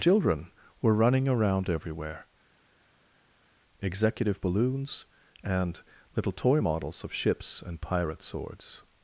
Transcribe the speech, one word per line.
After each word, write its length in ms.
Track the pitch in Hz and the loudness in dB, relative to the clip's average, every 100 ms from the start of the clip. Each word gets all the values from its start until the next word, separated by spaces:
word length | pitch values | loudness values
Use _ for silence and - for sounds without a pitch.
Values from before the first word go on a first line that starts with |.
Children 500 | 165 208 135 78 82 _ - _ | 6 4 4 0 -4 _ -20 _
were 140 | 117 | 2
running 320 | 107 117 131 135 | 4 4 4 2
around 420 | 123 104 95 92 | 2 2 2 0
everywhere, 560 | 82 82 80 78 78 - _ _ _ _ _ _ _ _ _ _ _ _ _ _ _ | -2 -2 -6 -6 -8 -16 _ _ _ _ _ _ _ _ _ _ _ _ _ _ _
executive 640 | 98 92 110 - 104 95 | -4 0 0 2 -2 0
balloons 640 | 92 95 123 135 135 - - _ _ _ | 0 2 0 -2 -6 -8 -12 _ _ _
and 360 | - 92 87 82 - - _ - | -2 -2 -2 -6 -14 -20 _ -4
little 160 | 104 | -4
toy 300 | - 123 151 | 0 2 2
models 440 | 98 80 71 - | 2 -2 -4 -8
of 80 | - | -10
ships 480 | - 110 92 - - | -2 0 0 -4 -6
and 220 | - 85 | -8 -10
pirate 400 | - 90 82 80 | -2 -2 -2 -4
swords. 600 | - 76 - - - - _ _ | -6 -6 -8 -12 -16 -18 _ _